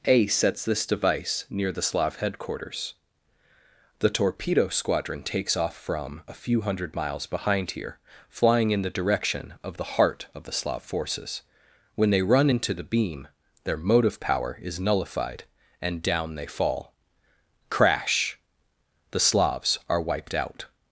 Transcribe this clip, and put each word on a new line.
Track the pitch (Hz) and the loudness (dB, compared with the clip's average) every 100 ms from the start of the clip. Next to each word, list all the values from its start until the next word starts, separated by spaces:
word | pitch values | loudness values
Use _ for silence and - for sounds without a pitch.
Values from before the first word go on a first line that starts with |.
A | - 127 104 | 4 4 4
sets | - 104 - | 2 0 0
this | - 107 - | -2 -2 0
device | 101 95 78 90 - - | 0 2 0 -4 -6 -6
near | 98 95 | -4 -2
the | 87 | -2
Slav | - 87 78 - | -2 0 -2 -2
headquarters. | 104 98 - - - - - - _ _ _ _ _ _ _ _ _ _ | -6 -4 -8 -8 -8 -10 -12 -14 _ _ _ _ _ _ _ _ _ _
The | 107 | 0
torpedo | - 98 - - 165 101 | 2 0 0 0 2 2
squadron | - - 82 - 76 | -2 0 -2 -2 -8
takes | - 101 95 | -4 -4 -2
off | 90 80 - | -2 -2 -4
from | - 80 69 78 - | -4 -4 -4 -10 -14
a | |
few | 87 - 120 | -12 0 0
hundred | 104 95 87 82 | 0 -4 -4 -4
miles | 76 71 - | -4 -6 -6
behind | 87 104 98 90 | -4 0 0 0
here, | - 50 - _ - _ | -6 -10 -12 _ -20 _
flying | - 117 117 110 | 4 4 6 4
in | 104 | 2
the | 92 | 0
direction | 95 92 101 - - - - | -2 0 0 0 -6 -8 -10
of | 92 82 | -10 -8
the | |
heart | - - 92 - - | -4 4 2 2 -14
of | 78 | -14
the | - | -8
Slav | - - 62 | -6 -4 -4
forces. | - 87 73 - - - _ _ _ _ _ - | -4 -4 -4 -6 -8 -12 _ _ _ _ _ 2
When | 107 | 4
they | 98 | 4
run | 92 131 147 | 6 4 6
into | 120 - 87 | 2 0 -4
the | |
beam, | 78 117 101 73 69 _ _ _ | 0 0 0 -4 -12 _ _ _
their | 90 78 | -6 -2
motive | 87 120 113 - | 4 4 4 0
power | - 67 62 64 | -2 0 -2 -6
is | 90 85 | -8 -2
nullified, | 98 101 - - 62 62 - _ _ _ | 2 2 0 -4 -6 -8 -18 _ _ _
and | 90 85 | -6 -2
down | 87 85 80 78 | -2 -2 -2 -8
they | 71 | -10
fall. | - 82 65 - _ _ _ _ _ _ _ _ | -2 -2 -2 -10 _ _ _ _ _ _ _ _
Crash! | - 101 71 - - - - _ _ _ _ _ _ _ | 4 6 6 0 -2 -2 -8 _ _ _ _ _ _ _
The | - | 0
Slavs | - 104 82 64 - - - | 4 4 4 0 -2 -4 0
are | 85 | 0
wiped | 80 76 - 78 | 0 -4 -2 -2
out. | 67 - - _ _ | -2 -8 -18 _ _